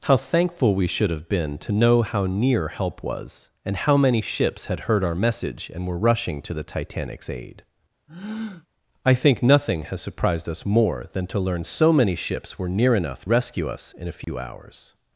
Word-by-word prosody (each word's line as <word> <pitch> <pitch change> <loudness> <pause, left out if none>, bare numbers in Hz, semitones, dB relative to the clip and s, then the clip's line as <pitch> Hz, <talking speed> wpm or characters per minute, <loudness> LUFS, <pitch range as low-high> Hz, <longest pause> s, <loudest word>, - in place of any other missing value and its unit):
How 135 - +6
thankful 170 - +1
we 95 -2 +1
should 100 +1 0
have 80 0 -6
been 80 -6 -2
to - - -6
know 120 +3 +5
how 105 -3 -1
near 100 - +1
help 90 -1 -5
was, - - -8 0.2
and 100 - -2
how 145 +9 +3
many 130 -5 +4
ships - - -1
had - - -4
heard 105 -4 +1
our 85 -2 0
message 115 +5 -2
and 90 +2 -7
were 90 -1 -3
rushing 115 -8 +1
to - - -6
the 75 -2 -6
Titanic's - - -7
aid. - - -10 1.4
I 130 - +7
think 125 -1 +3
nothing 140 - +4
has - - -4
surprised 85 -1 -2
us 85 - -3
more 100 - +2
than 95 -1 -3
to 100 - -3
learn 90 -3 -2
so 160 +1 +5
many 120 - +4
ships 85 - -5
were 90 - -4
near 115 +7 +3
enough 85 -2 -4
rescue 120 +5 +1
us - - -7
in 85 +1 -9
a - - -11
few - - -7
hours. 65 -1 -11
100 Hz, 195 wpm, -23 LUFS, 85-120 Hz, 1.4 s, I